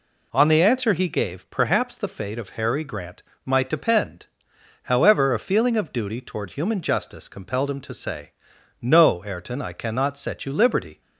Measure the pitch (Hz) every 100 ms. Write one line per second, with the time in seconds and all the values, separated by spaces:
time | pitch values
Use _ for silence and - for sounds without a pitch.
0 | _ _ _ 120 151 156 185 254 233 160
1 | 180 135 101 92 - - 117 190 247 -
2 | - - 104 117 104 - 113 135 143 107
3 | 87 - _ _ - 131 131 - - 226
4 | 90 82 - _ _ _ _ _ - 127
5 | 170 180 135 117 - 202 240 226 170 120
6 | 101 117 - 107 101 - 180 214 - 113
7 | - 85 - 101 92 131 139 139 - -
8 | - 78 73 _ _ _ _ _ 120 160
9 | 151 87 101 90 - 127 92 87 117 113
10 | 139 139 - 90 139 147 233 131 82 -
11 | _